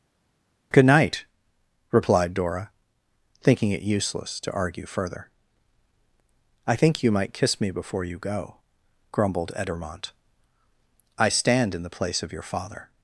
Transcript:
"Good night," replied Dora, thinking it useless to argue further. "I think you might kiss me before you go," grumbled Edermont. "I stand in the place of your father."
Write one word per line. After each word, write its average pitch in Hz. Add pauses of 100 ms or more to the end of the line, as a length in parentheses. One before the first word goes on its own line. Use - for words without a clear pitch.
(720)
"Good 135
night," 135 (640)
replied 92
Dora, 90 (720)
thinking 113
it 95
useless -
to -
argue 90
further. - (1400)
"I 117
think 156
you 123
might 98
kiss -
me 98
before 87
you 87
go," 98 (520)
grumbled 90
Edermont. 85 (1040)
"I 110
stand 120
in 85
the 87
place 90
of 90
your 82
father." - (140)